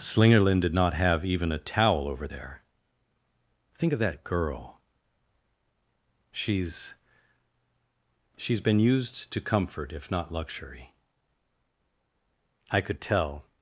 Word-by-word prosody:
"Slingerland 105 -4 +6
did 90 -2 0
not 90 -1 +2
have 90 -3 +2
even 90 -3 -1
a 80 - -3
towel 100 -3 +2
over 70 -3 -6
there. - - -13 1.1
Think 165 -1 -1
of 145 - -1
that 110 -5 -2
girl! 80 -6 -5 1.5
She's 95 -5 -3 1.4
She's 115 -4 -2
been 105 -1 +3
used 125 +2 +1
to - - -3
comfort, - - -2
if - - -12
not 85 -2 -4
luxury. 80 -1 -10 1.7
I - - +3
could - - -6
tell... 75 -1 -1
90 Hz, 110 wpm, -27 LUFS, 80-110 Hz, 1.7 s, Slingerland